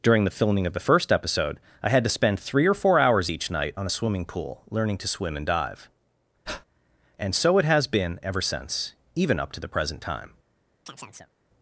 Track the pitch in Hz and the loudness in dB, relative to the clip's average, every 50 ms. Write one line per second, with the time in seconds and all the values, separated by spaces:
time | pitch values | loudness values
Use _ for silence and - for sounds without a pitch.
0 | - 117 117 107 101 92 - - 113 107 101 98 90 87 87 - - - 147 175 | 6 4 4 4 4 0 0 0 0 2 2 0 0 -2 -4 -4 2 4 4 4
1 | - - 104 87 - 85 - 92 76 73 - - _ _ _ _ - 104 127 127 | 4 2 0 0 0 -2 -2 -2 -2 -4 -6 -10 _ _ _ _ -2 2 2 2
2 | 113 107 - - 131 110 101 92 - - - 139 156 185 202 - - 196 185 156 | 2 0 0 2 2 2 2 0 -6 0 2 2 4 4 2 2 2 4 4 6
3 | 135 127 117 101 87 82 82 73 - - 87 76 73 76 - 95 98 92 - - | 6 6 4 4 2 0 -4 -6 -4 -4 -2 -2 -2 -2 -4 -6 -4 -4 -4 -2
4 | 113 113 101 92 85 - - 92 78 67 65 - _ - 104 110 110 107 101 92 | -2 -2 -2 -2 -4 -4 -6 -6 -6 -6 -10 -12 _ -6 -2 -2 0 0 -2 -4
5 | - - - - 98 85 76 73 76 82 85 82 71 - 50 - - _ _ _ | -6 -8 -6 -6 -6 -6 -4 -4 -2 0 0 0 0 -4 -8 -14 -20 _ _ _
6 | _ _ _ _ _ _ _ _ _ - - - _ _ _ _ _ _ _ _ | _ _ _ _ _ _ _ _ _ -12 -12 -12 _ _ _ _ _ _ _ _
7 | _ _ _ - - 95 90 - - 165 185 196 160 151 160 151 131 - - 104 | _ _ _ -6 -4 -2 -2 2 2 4 4 4 4 4 4 2 2 2 0 0
8 | 92 85 87 - - 95 95 95 - - 82 71 65 - - - - - - _ | 0 0 -4 -6 -6 -4 -4 -2 -2 -2 -4 -6 -6 -8 -8 -8 -8 -8 -12 _
9 | _ _ _ 165 185 156 110 76 69 - - - - - - 82 78 73 73 - | _ _ _ -2 0 2 0 0 -2 -6 -8 -12 -12 -4 -4 -2 -2 -2 -6 -8
10 | - - 76 55 - - - _ _ _ _ _ _ _ _ _ _ - - - | -8 -8 -8 -8 -8 -16 -20 _ _ _ _ _ _ _ _ _ _ -20 -18 -16
11 | - 107 110 - 87 _ _ _ _ _ _ _ | -18 -18 -18 -20 -20 _ _ _ _ _ _ _